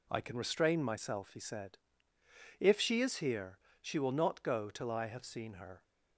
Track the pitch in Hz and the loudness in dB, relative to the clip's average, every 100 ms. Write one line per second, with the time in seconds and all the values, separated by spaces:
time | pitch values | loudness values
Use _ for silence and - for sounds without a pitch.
0 | _ - - 120 113 - 160 165 131 107 | _ -4 -2 -6 -4 2 4 4 0 -2
1 | - 104 95 117 - 110 98 - _ _ | -4 -4 -6 -12 -8 -8 -8 -14 _ _
2 | _ _ _ - - - 185 208 - 233 | _ _ _ -20 -20 4 6 6 4 2
3 | 254 - 143 110 92 92 _ _ - 160 | 2 0 0 0 -4 -12 _ _ -4 0
4 | 131 139 175 - - 117 104 - 120 113 | 2 4 2 0 -2 -2 -2 -6 -4 -2
5 | 113 123 - 120 110 95 92 92 _ _ | -2 -6 -10 -10 -10 -10 -14 -16 _ _
6 | _ | _